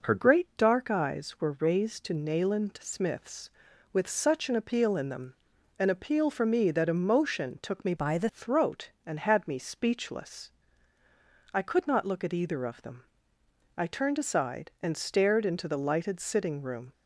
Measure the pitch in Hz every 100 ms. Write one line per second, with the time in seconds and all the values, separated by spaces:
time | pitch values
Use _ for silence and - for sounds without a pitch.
0 | - 110 247 320 359 - 220 247 247 202
1 | 143 147 147 - 156 139 156 180 220 -
2 | - 160 151 160 185 208 208 - - -
3 | 180 123 - - - _ - - _ 190
4 | 185 - 294 311 - 233 - 240 226 185
5 | 135 131 127 _ _ _ _ - 190 185
6 | - 302 302 - 226 233 196 151 165 165
7 | 185 247 302 - 131 - - 190 185 175
8 | 147 170 214 - - 285 269 - - _
9 | - 156 208 214 - 131 - - 233 240
10 | - - - - - _ _ _ _ _
11 | _ _ _ _ _ 196 190 359 - 254
12 | 196 185 170 175 175 147 123 - 117 120
13 | _ _ _ _ _ _ _ - 170 -
14 | 277 285 285 170 131 151 - _ 175 156
15 | - 196 196 220 208 175 160 143 143 156
16 | 202 180 - 214 185 143 131 120 127 _